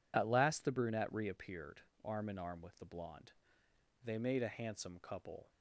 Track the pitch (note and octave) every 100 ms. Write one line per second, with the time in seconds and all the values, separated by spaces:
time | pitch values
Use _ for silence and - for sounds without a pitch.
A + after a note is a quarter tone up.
0 | _ A2+ G#2+ A#2+ D3 - - C3 A#2+ A2
1 | G#2 G#2+ G#2 F2 - F2 D2 - - _
2 | G#2+ G#2+ G#2 G2 F2 F2 E2+ - E2+ E2+
3 | E2+ D#2 D2 - _ _ _ _ _ _
4 | A#2 A2 A#2+ C3 A2+ - A2+ G#2 F#2 F2
5 | - F#2+ - E2 - _